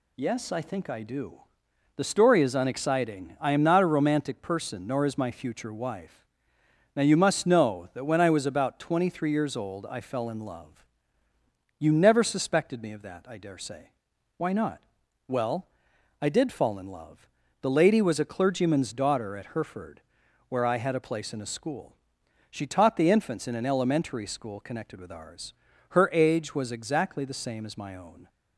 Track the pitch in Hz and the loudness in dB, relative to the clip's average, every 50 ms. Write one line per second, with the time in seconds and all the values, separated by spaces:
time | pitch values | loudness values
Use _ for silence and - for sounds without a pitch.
0 | _ _ _ - 131 170 233 254 - - 185 165 151 - 190 196 180 - 131 110 | _ _ _ -6 -4 -4 -4 -4 -6 -6 -6 -6 -6 -6 -8 -8 -6 -6 -8 -8
1 | 110 110 123 143 123 87 85 - _ _ _ _ _ _ _ _ _ _ _ - | -8 -8 -8 -8 -8 -10 -12 -20 _ _ _ _ _ _ _ _ _ _ _ -6
2 | 135 - - 202 214 254 247 180 143 127 120 135 131 131 120 - - 147 135 131 | -6 -2 4 6 6 8 8 6 4 2 0 0 -2 -2 -4 -4 -2 -2 -2 -2
3 | 123 110 104 92 92 80 - _ 156 143 143 147 151 160 175 190 196 165 151 143 | -2 -6 -8 -14 -16 -18 -14 _ -2 0 2 4 6 6 6 6 6 4 2 2
4 | 143 147 147 151 - - 123 _ - - 170 160 - - - 92 92 107 131 139 | 4 4 2 0 -2 -4 -10 _ -4 -4 -4 -4 -4 -8 -10 -10 -6 -4 -2 0
5 | 143 143 131 - 131 123 113 - - 127 110 - - 110 107 107 120 127 113 92 | 0 0 0 -2 -4 -4 -4 -6 -8 -8 -8 -8 -12 -12 -10 -8 -8 -8 -8 -10
6 | 80 76 _ _ _ _ _ _ _ _ _ _ _ _ _ _ _ _ _ 139 | -16 -20 _ _ _ _ _ _ _ _ _ _ _ _ _ _ _ _ _ 2
7 | 139 143 151 165 185 196 185 - - 180 175 170 147 113 95 87 87 - _ 120 | 6 6 6 6 6 4 2 0 2 4 6 6 6 4 0 -6 -12 -14 _ -10
8 | 135 151 160 165 175 170 156 151 131 143 131 143 135 123 - _ - - 170 165 | -2 0 2 4 4 4 4 2 0 0 -2 0 -2 -2 -4 _ -6 -4 -2 0
9 | 180 180 - - 165 151 147 151 151 139 - 123 101 98 95 101 101 107 120 123 | 0 -2 -4 -4 -4 -2 0 0 -2 -2 -4 -8 -8 -8 -10 -12 -12 -10 -12 -12
10 | - - - 127 117 117 110 110 107 104 85 85 80 80 78 _ _ _ _ _ | -10 -8 -8 -6 -6 -6 -8 -10 -10 -12 -14 -14 -18 -20 _ _ _ _ _ _
11 | _ _ _ _ _ _ _ _ _ _ _ _ _ _ _ _ 147 156 151 156 | _ _ _ _ _ _ _ _ _ _ _ _ _ _ _ _ 2 4 4 8
12 | 180 214 226 240 214 - - 185 - - - 160 - _ 135 117 110 107 107 104 | 8 8 6 6 2 0 -4 -6 -4 0 -2 -2 -2 _ -12 -10 -10 -12 -12 -12
13 | 101 98 87 87 _ 123 117 101 90 101 92 85 - - 92 78 80 _ _ _ | -16 -16 -18 -18 _ -18 -18 -16 -16 -16 -16 -16 -16 -16 -16 -18 -20 _ _ _
14 | _ _ _ _ _ _ _ _ 170 180 190 214 226 147 90 - _ _ _ _ | _ _ _ _ _ _ _ _ -4 -2 0 0 -2 -2 -4 -10 _ _ _ _
15 | _ _ _ _ _ - 127 123 110 113 143 185 - _ _ _ _ _ _ _ | _ _ _ _ _ -2 -2 0 0 0 -2 -4 -6 _ _ _ _ _ _ _
16 | _ _ _ _ 147 147 147 240 - - - - 143 113 104 95 92 98 95 85 | _ _ _ _ -2 2 2 2 2 2 0 0 -2 -2 -2 -6 -12 -14 -14 -14
17 | 80 80 78 _ _ _ _ _ _ _ _ _ - 135 131 151 165 196 214 226 | -16 -18 -20 _ _ _ _ _ _ _ _ _ -2 0 4 6 6 8 8 6
18 | 208 175 156 151 147 - - - 185 190 180 - 180 165 156 139 131 101 110 123 | 4 4 2 0 -2 -4 -2 0 0 0 2 2 2 2 4 2 0 -2 -2 -2
19 | 135 143 147 127 113 98 101 101 95 - - 160 151 - - 107 85 76 71 _ | 0 0 0 0 -2 -6 -10 -12 -14 -8 -6 -6 -6 -6 -10 -16 -16 -16 -20 _
20 | _ _ _ _ _ _ _ _ _ _ 127 123 120 120 120 120 113 135 131 131 | _ _ _ _ _ _ _ _ _ _ -2 0 0 0 0 -2 -2 -4 -4 -4
21 | - - 123 107 101 - - 107 101 - - - _ 165 143 107 - - _ _ | -6 -6 -8 -8 -8 -8 -10 -10 -10 -10 -12 -10 _ -10 -10 -10 -14 -18 _ _
22 | _ _ _ _ _ _ _ _ _ _ - - 151 131 - - 208 226 - - | _ _ _ _ _ _ _ _ _ _ -8 -8 -8 -2 4 4 4 4 4 4
23 | 165 165 208 220 - - 117 95 - 131 120 117 117 135 139 131 127 127 139 160 | 4 6 6 4 2 -2 -10 -8 -6 -6 -6 -4 -2 0 0 0 2 2 0 0
24 | 165 - - 120 104 - - - - 110 101 101 _ - 117 113 107 - - 95 | -2 -4 -8 -10 -8 -10 -12 -12 -12 -14 -14 -14 _ -12 -12 -12 -12 -14 -16 -18
25 | 90 90 90 82 80 80 85 - - - _ _ _ _ _ _ _ _ - 180 | -16 -16 -16 -16 -16 -18 -16 -16 -16 -18 _ _ _ _ _ _ _ _ 2 2
26 | 190 - - 170 156 156 160 165 156 - - 147 131 117 120 117 113 107 139 156 | 2 4 4 4 4 4 4 0 -2 -4 -6 -4 -4 -4 -8 -10 -6 -2 -2 -2
27 | 190 190 - 151 139 131 135 - - 131 113 110 107 107 - - 101 98 95 92 | -2 -2 -4 -8 -8 -8 -8 -10 -8 -8 -8 -8 -10 -10 -10 -12 -12 -12 -12 -14
28 | 90 85 - - 95 _ _ _ _ _ _ | -16 -18 -20 -20 -20 _ _ _ _ _ _